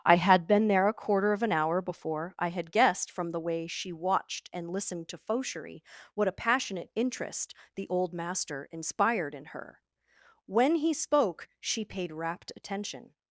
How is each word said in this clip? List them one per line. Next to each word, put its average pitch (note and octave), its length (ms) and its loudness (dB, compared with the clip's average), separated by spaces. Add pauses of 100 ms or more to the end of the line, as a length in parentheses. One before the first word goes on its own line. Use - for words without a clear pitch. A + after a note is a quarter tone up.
I E3+ 100 10
had F3 320 6
been G#3 200 6
there G3 200 6
a G#3+ 60 2
quarter G3+ 400 2
of G#3 100 0
an A3+ 80 0
hour D#3+ 300 2
before E3 580 -6
I F3 100 0
had E3+ 220 -6
guessed A3 400 2
from E3+ 200 -4
the E3+ 80 -4
way E3 280 -2
she F3 260 -8
watched F3 580 -2
and E3+ 180 -6
listened F3 400 -6
to E3+ 80 -12
Fauchery E3 680 -6 (320)
what G#3 120 2
a F#3 60 2
passionate A3+ 640 -2
interest - 580 -4 (220)
the G3 120 -6
old F3+ 260 0
master E3+ 580 -6
inspired E3 640 0
in C#3+ 100 -14
her. - 340 -12 (680)
When B3 280 4
he D#4 180 2
spoke C4 540 2 (120)
she - 260 -2
paid F3+ 260 -6
rapt E3 440 -6
attention. - 560 -8 (200)